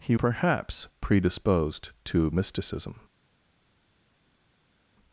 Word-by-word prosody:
He 120 - +2
perhaps 120 0 +1
predisposed 90 -4 +1 0.2
to 80 -2 +2
mysticism. 90 +5 -2
95 Hz, 60 wpm, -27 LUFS, 85-110 Hz, 0.2 s, He